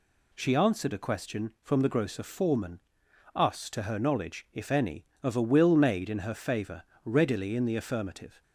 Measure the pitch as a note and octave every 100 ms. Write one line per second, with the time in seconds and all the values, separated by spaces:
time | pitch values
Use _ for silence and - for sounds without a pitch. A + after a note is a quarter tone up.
0 | _ _ _ - - B2+ G#3 G#3+ C3+ G2+
1 | - G2+ - G#2 A2 _ - C#3 C3+ B2
2 | G2+ - - - F#3 C3 F2+ F2 _ _
3 | _ _ - - D3 - - - G2+ G#2+
4 | C3+ B2+ D#2+ - - A#2+ - C#3+ G#2+ D2
5 | _ _ C3+ A#2 A#2 C#3+ E3+ D#3+ C#3 F#2
6 | F#2 G#2+ G2+ A2 - A#2+ G2 E2+ _ _
7 | - B2+ D#3 G#2+ G2 A#2+ A#2+ A2+ - A2+
8 | G2 - - _ _